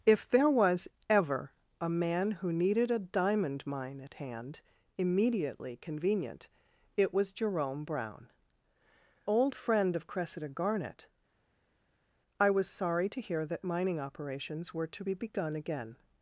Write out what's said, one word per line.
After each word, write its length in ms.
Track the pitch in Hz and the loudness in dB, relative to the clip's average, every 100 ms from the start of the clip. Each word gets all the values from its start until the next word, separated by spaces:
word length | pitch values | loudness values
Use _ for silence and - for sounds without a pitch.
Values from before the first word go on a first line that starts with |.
If 220 | - 214 - | 6 4 4
there 220 | 247 302 | 4 6
was 380 | 262 190 180 - _ - | 6 4 4 -2 _ 4
ever 400 | 214 156 135 139 _ _ _ | 4 4 -2 -4 _ _ _
a 100 | 165 | -2
man 420 | 170 170 170 202 | 0 0 0 -2
who 200 | 190 185 | -2 -2
needed 380 | 165 185 208 240 | 2 2 2 2
a 80 | 233 | 0
diamond 680 | 185 196 185 214 160 139 - | 0 0 2 2 0 -2 -4
mine 340 | 139 131 139 | -6 -6 -10
at 140 | 123 | -14
hand, 460 | - 139 117 123 156 _ _ _ - | -10 -8 -8 -10 -14 _ _ _ -2
immediately 800 | 180 185 233 226 143 - 127 120 | 2 4 2 2 -2 -4 -10 -10
convenient, 720 | - 151 175 208 123 80 - _ _ _ _ - | -8 -2 0 0 -2 -8 -16 _ _ _ _ 0
it 160 | 196 | 2
was 180 | 190 196 | 2 -2
Jerome 540 | - 220 180 135 143 | -2 -2 0 -2 -4
Brown. 460 | 151 147 110 - 120 _ _ _ _ _ _ _ _ _ - | -4 -4 -4 -8 -20 _ _ _ _ _ _ _ _ _ 0
Old 280 | 214 269 | 2 2
friend 420 | - - 220 190 170 | 0 2 4 4 0
of 100 | - | -4
Cressida 400 | 185 170 - 151 | -4 -4 -6 -8
Garnet, 600 | 139 185 214 120 - - _ _ _ _ _ _ _ _ _ _ _ _ _ | -2 -2 0 -4 -10 -20 _ _ _ _ _ _ _ _ _ _ _ _ _
I 100 | 202 | 4
was 180 | 196 190 | 4 0
sorry 400 | - 175 170 196 | -2 0 0 -2
to 120 | - | -6
hear 240 | - 165 151 | -4 -4 -4
that 180 | 170 | -6
mining 360 | 185 170 185 160 | -4 -2 -2 -2
operations 760 | 139 - 143 139 - 156 175 | -6 -8 -8 -8 -8 -8 -6
were 140 | 165 160 | -6 -6
to 160 | - | -6
be 120 | 196 | -6
begun 420 | 185 226 - 156 156 | -4 -4 -4 -4 -4
again. 420 | 151 147 113 120 _ _ | -4 -6 -6 -14 _ _